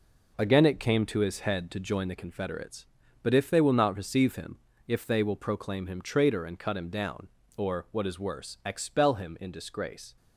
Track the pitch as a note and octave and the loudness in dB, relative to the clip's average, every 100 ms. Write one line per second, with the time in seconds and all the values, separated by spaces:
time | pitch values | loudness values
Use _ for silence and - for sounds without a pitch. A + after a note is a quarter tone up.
0 | _ _ _ - G#2 C3+ D#3 - A#2+ A2 | _ _ _ -2 6 8 8 4 2 2
1 | G#2+ A2 G2+ - - F#2+ F2 G#2 F#2+ G2+ | 2 0 0 0 -2 -2 -4 -8 -2 -2
2 | F#2 F2 F2 - F#2+ - - - - _ | -2 -6 -10 -8 -8 -8 -12 -16 -20 _
3 | _ _ A#2+ C3 C3+ E3+ D3 B2 G#2+ F#2+ | _ _ 2 4 4 4 6 6 4 0
4 | F#2+ C3+ C3 - D#2+ - _ _ - A#2 | -2 2 2 0 -12 -16 _ _ -6 -6
5 | - A2+ G#2 G2 - G#2 - G2 F#2 F#2 | 0 0 0 -2 -4 -6 -4 -6 -6 -8
6 | - D3 C#3+ G#2 E2 F2 - G2+ E2+ G#2 | -2 2 4 2 -6 -6 -6 -4 -6 -4
7 | G2+ B1 - _ _ - G2 F2+ - A2 | -6 -6 -18 _ _ -6 -4 -4 -4 -4
8 | G2 F2 G2 D#2 - - G2+ - - - | -4 -4 -6 -6 -12 -12 -10 -8 -4 2
9 | D3 G#2+ F2+ E2 F#2 E2+ - - E2 - | 2 2 -6 -10 -12 -10 -10 -8 -8 -10
10 | - _ _ | -20 _ _